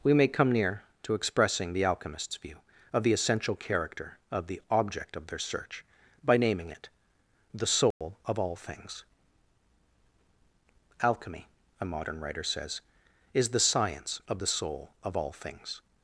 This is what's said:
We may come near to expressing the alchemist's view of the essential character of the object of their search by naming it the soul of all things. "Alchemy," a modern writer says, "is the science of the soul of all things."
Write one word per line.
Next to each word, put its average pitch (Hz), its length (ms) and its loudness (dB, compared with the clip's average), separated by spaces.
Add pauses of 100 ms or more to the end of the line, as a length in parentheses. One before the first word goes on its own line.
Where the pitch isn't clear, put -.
We 143 120 6
may 143 120 8
come 135 240 4
near 101 320 2 (200)
to 110 100 -2
expressing 101 600 2
the 95 120 2
alchemist's 85 520 -2
view - 240 -16 (300)
of 117 120 0
the 113 100 4
essential 107 420 0
character 82 640 -4 (140)
of 90 160 -4
the 92 140 -8 (100)
object 104 440 0
of 78 120 -10
their 82 120 -8
search - 460 -8 (380)
by 123 140 6
naming 101 320 2
it - 200 -16 (640)
the 107 140 -2
soul 101 580 2
of 110 140 -2
all 90 160 -2
things. - 500 -14 (2000)
"Alchemy," 107 500 -2 (280)
a 98 60 -4
modern 80 340 -6
writer 76 240 -6
says, - 380 -6 (540)
"is 123 140 4
the 117 100 0
science 95 680 0
of 90 140 -4
the 92 80 -4
soul 73 460 -6 (100)
of 92 140 -4
all 69 160 -4
things." - 480 -14 (220)